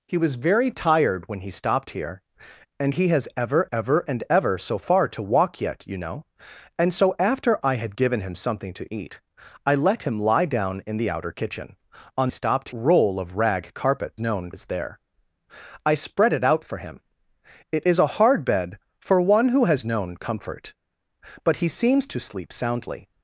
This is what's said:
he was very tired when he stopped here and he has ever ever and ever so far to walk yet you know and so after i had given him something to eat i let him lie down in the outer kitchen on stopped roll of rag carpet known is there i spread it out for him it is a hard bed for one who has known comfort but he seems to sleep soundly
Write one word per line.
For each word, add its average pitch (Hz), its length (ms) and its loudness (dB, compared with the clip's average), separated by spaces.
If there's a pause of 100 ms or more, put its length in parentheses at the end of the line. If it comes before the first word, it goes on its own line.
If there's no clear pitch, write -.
he 180 100 -2
was 156 180 0
very 196 360 2
tired 139 560 2
when 101 140 -6
he 95 100 -8
stopped 120 400 -2
here 85 320 -8 (560)
and 139 140 0
he 180 160 2
has 151 180 2 (100)
ever 127 360 0
ever 120 340 0
and 123 240 -4
ever 147 260 2
so 104 220 -4
far 175 300 2
to - 140 -8
walk 131 380 0
yet 85 260 -4
you 95 120 -6
know 90 280 -8 (520)
and 175 160 2
so 185 240 2
after 226 480 0
i 131 80 2
had 107 220 -6
given 123 240 2
him 92 160 -8
something 104 380 -6
to - 200 -10
eat 101 260 -10 (460)
i 143 80 4
let 147 300 0
him 110 160 -2
lie 110 260 2
down 98 400 -2
in 107 100 -6
the 110 140 -2
outer 85 220 -6
kitchen - 440 -8 (400)
on 131 160 0
stopped 127 420 -4
roll 117 460 2
of 90 180 -6
rag 101 360 0
carpet - 480 -2
known 101 340 -4
is - 120 -16
there 90 340 -6 (880)
i 151 100 2
spread 202 380 2
it 120 120 0
out 156 180 4
for - 140 -8
him 82 240 -12 (680)
it 156 140 -2
is 175 140 4
a 156 160 2
hard 220 300 4
bed 92 340 0 (200)
for 185 200 4
one 208 300 4
who 254 160 4
has 147 200 2
known 98 300 -2
comfort - 580 -8 (680)
but 160 140 2
he 175 100 0
seems 254 400 2
to - 140 -4
sleep - 320 -8
soundly 120 560 -4 (140)